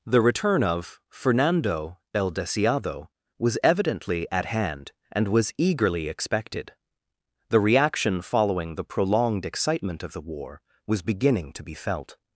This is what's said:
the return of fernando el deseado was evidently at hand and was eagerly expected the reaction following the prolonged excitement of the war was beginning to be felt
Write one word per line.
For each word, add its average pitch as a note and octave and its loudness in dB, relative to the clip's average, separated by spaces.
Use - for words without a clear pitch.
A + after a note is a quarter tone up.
the A#2 4
return C3+ 2
of F2 -2
fernando A#2+ 0
el G2 2
deseado F#2+ -2
was A#2 0
evidently C3 2
at F2+ -2
hand D#2+ -4
and G#2 0
was A2 2
eagerly G#2 0
expected - -6
the A2 6
reaction G#2+ 2
following F#2 0
the E2 -8
prolonged G#2 0
excitement F#2+ -4
of E2+ -10
the D#2 -10
war C#2+ -10
was G#2 0
beginning G2 0
to - -14
be D#2 -12
felt E2 -6